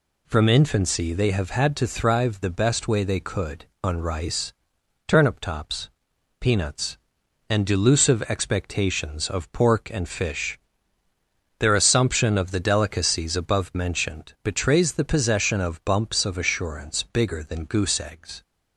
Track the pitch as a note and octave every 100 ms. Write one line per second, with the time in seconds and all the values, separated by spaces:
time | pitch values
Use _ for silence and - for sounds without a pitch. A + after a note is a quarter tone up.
0 | _ _ _ A#2 A2 B2 D3+ G#2+ F2+ -
1 | E2 E2+ G#2 F#2+ F#2 B2 D3 C#3+ A#2 -
2 | A#2 A#2 B2 G2+ G2 E2+ A2+ - - G#2
3 | G2 F#2+ - - D#2+ D2+ - _ F#2+ E2+
4 | E2+ D#2+ E2+ - - _ _ _ _ _
5 | - D#3+ C#3 - - D#2 - - - _
6 | _ _ _ _ B2+ A2 D#2 - - -
7 | _ _ _ _ _ G#2+ G2+ G2 G#2+ C#3+
8 | - A2+ - B2+ - G#2 - - G2 -
9 | D#2 D2+ - F#2+ - - A#2+ A2+ - A2
10 | E2+ - E2 D2 - - _ _ _ _
11 | _ _ _ _ _ _ A2+ G2+ - B2+
12 | B2+ - A#2 G#2 F#2 F#2+ F#2+ G#2 G#2 -
13 | E2+ - E2 F2 E2 G2 F2+ F2+ F2+ E2
14 | - D#2 - _ A2 G2 - D#3 F3 -
15 | D3 D#3 A#2 G#2 - G#2+ F2 E2 - G2
16 | A2+ - G#2 F2+ F2+ - F2 D#2 D2 -
17 | - A#2+ A2+ E2 D#2 E2 D#2 G#2 G2 -
18 | - - - - _ _ _